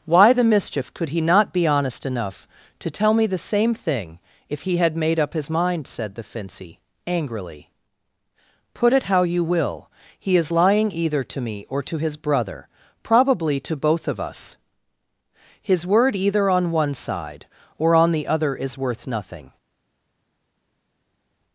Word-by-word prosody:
"Why 185 +8 +8
the 250 -1 +2
mischief 200 - +1
could 165 -4 -4
he 165 +3 -1
not 185 +6 +4
be 175 -2 +2
honest 145 -3 0
enough 115 -7 -5 0.3
to - - -4
tell 215 +1 +2
me 225 0 +3
the 190 -2 -2
same 215 +6 0
thing, 115 - -4 0.3
if 150 0 -6
he 185 -2 0
had 165 -2 +2
made 165 0 +1
up 150 - 0
his 155 -4 -3
mind?" 170 -1 -1
said 105 -5 -7
the 115 - -8
Fincy, 95 -5 -12 0.3
angrily. 115 - -5 1.0
"Put 240 +1 +3
it 270 -1 +4
how 190 -2 +3
you 175 -1 +1
will, 165 -4 -2 0.3
he 185 -2 +2
is 170 -1 -1
lying 200 +6 +4
either 160 -5 -1
to 135 - -7
me 105 -4 -6
or 140 +1 -3
to 160 - -5
his 155 -1 -3
brother; 140 -9 -3 0.3
probably 225 - +3
to 160 +3 -5
both 155 +3 0
of - - -3
us. - - -8 1.1
His 180 -4 0
word 225 +4 +4
either 200 +1 +1
on 180 -2 +2
one 155 -3 +1
side 75 - -7 0.3
or 165 +2 +3
on 165 +1 +5
the 150 -2 -2
other 155 -3 0
is 135 -1 -6
worth 125 -3 -4
nothing. 90 - -7
160 Hz, 165 wpm, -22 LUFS, 135-185 Hz, 1.1 s, Why